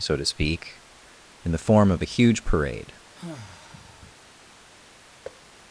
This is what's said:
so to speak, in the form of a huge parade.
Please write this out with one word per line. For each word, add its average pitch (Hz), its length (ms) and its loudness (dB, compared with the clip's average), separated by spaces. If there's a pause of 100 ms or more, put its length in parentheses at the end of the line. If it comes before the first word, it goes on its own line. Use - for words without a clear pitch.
so 76 160 -2
to 69 80 -6
speak, - 560 -4 (640)
in 85 60 -2
the 82 60 0
form 104 340 4
of 82 100 0
a - 100 -4
huge 117 320 2
parade. 71 500 -2 (2750)